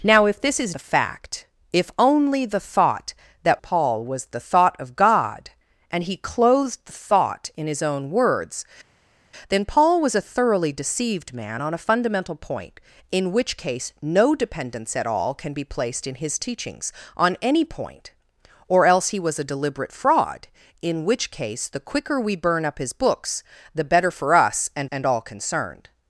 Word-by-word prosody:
Now 215 0 +8
if 205 0 0
this 280 +1 +1
is 230 - -3
the - - -8
fact, - - -2 0.3
if 175 +1 +2
only 275 +2 +4
the 205 -3 -2
thought - - +1 0.3
that - - +4
Paul 115 -1 0
was 130 +1 -6
the 120 - -9
thought 180 +6 +4
of 125 -2 -13
God, - - +3 0.4
and 175 +1 -2
he 190 -1 -5
clothed 250 - +2
the - - -19
thought - - +1
in 155 - -7
his 150 -1 -4
own 140 -2 -3
words, 240 +6 0 0.8
then 195 +1 +2
Paul 320 - +5
was 265 -8 +1
a 205 - +3
thoroughly 200 -12 +1
deceived 155 - -3
man 115 +1 -8
on 155 +3 -4
a 170 +4 -8
fundamental 215 -7 0
point, - - -10 0.3
in 185 -1 0
which 245 +4 0
case 125 +1 -6
no 205 - +4
dependence 120 - -6
at - - -2
all 115 - -1
can 145 +1 -9
be 145 -1 -6
placed 125 -2 -5
in 135 -1 -7
his 155 -1 -3
teachings 245 -2 -6 0.3
on 180 +1 +3
any 295 +7 +3
point, - - -13 0.6
or 185 0 +6
else 180 0 +6
he 205 -3 -4
was 160 -3 -2
a - - -2
deliberate 140 -1 -5
fraud, 295 +5 +1 0.3
in 165 -2 -3
which 230 +7 0
case - - -6
the - - -8
quicker 290 -1 -3
we 210 -4 -1
burn 170 -2 0
up 150 - -3
his 130 -4 -5
books - - 0 0.3
the 160 +1 -2
better 175 +4 +4
for 165 +1 +2
us - - +4
and 140 -2 -5
and 135 -1 -3
all 125 -4 +2
concerned. 100 -3 -6
175 Hz, 180 wpm, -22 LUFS, 145-235 Hz, 0.8 s, Now